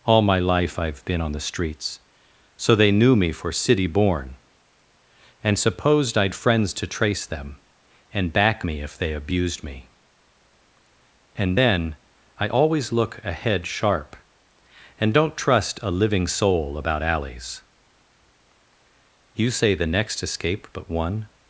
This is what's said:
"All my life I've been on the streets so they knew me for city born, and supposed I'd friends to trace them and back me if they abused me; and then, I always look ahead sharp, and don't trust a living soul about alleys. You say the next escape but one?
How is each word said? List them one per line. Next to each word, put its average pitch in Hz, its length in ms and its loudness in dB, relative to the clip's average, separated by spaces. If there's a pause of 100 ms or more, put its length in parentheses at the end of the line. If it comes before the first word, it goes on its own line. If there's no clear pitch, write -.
"All 110 200 6
my 95 160 4
life 90 400 0
I've 80 260 -6
been 87 160 -2
on 78 100 -4
the 73 160 -6
streets - 520 -8 (560)
so - 200 2
they 104 160 6
knew 117 240 6
me 90 180 2
for - 180 -6
city 95 340 0
born, 82 520 0 (1040)
and 104 160 0
supposed 143 580 0
I'd 98 160 2
friends 113 420 0
to - 120 -6
trace 104 380 -2
them 71 340 -10 (540)
and 92 180 -2
back 104 340 2
me 76 180 -4
if 73 160 -10
they 80 160 -4
abused 85 500 -4
me; 67 280 -14 (1400)
and 92 220 0
then, 90 400 2 (420)
I 104 120 -2
always 143 420 2
look 117 320 -2
ahead 92 420 -2
sharp, 92 520 -2 (800)
and 110 160 0
don't 151 240 2
trust - 440 2
a 101 100 -4
living 92 360 2
soul 80 500 0
about 78 260 -2
alleys. 71 600 -4 (1700)
You 113 180 -2
say 104 240 2
the 82 120 -2
next 95 340 -2
escape - 520 -6
but 80 160 -14
one? 87 400 -4 (200)